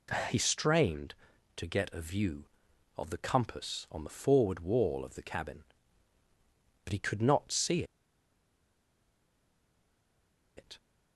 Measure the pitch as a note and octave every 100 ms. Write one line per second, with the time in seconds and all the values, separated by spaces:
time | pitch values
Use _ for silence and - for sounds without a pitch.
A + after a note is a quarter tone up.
0 | - - - A#2 - - D3+ E3 A#2 D2+
1 | D2 - - _ _ - F2 G2+ F#2+ F2
2 | E2 G2+ G2+ D2 - _ _ _ _ -
3 | - F2 - C3 A2+ - - - - D#2+
4 | D2+ - - C#3 G#2 E2+ E2 B2 G2 C2+
5 | B1+ - - F2+ D2+ - - _ _ _
6 | _ _ _ _ _ _ _ _ - G#2
7 | - G2+ A#2 C#3+ - - - E3+ F2+ _
8 | _ _ _ _ _ _ _ _ _ _
9 | _ _ _ _ _ _ _ _ _ _
10 | _ _ _ _ _ - _ - _ _
11 | _